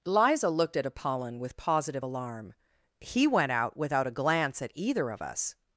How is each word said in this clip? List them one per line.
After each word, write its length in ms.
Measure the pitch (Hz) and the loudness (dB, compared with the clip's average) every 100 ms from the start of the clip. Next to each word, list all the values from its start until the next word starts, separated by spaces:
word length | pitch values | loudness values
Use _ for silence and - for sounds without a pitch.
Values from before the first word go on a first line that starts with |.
Liza 440 | 180 202 240 302 196 | 2 4 6 4 2
looked 280 | 160 165 151 | 2 2 2
at 100 | 131 | -2
Apollon 540 | - 143 131 123 120 | -4 -4 -2 -4 -6
with 160 | 123 - | -8 -6
positive 480 | - 156 151 135 | 0 2 0 -6
alarm. 520 | 131 127 123 113 104 - _ _ _ _ | -4 -6 -6 -10 -14 -18 _ _ _ _
He 260 | - 247 294 | -4 2 4
went 240 | 226 139 | 4 2
out 240 | 120 117 - | 2 0 -2
without 320 | 151 139 127 | 0 0 0
a 40 | |
glance 500 | 120 143 165 147 - | 0 2 2 0 -4
at 100 | 123 | -10
either 360 | - 214 240 127 | -4 -2 0 -2
of 120 | 101 | -4
us. 340 | 76 - - - _ | -8 -6 -8 -10 _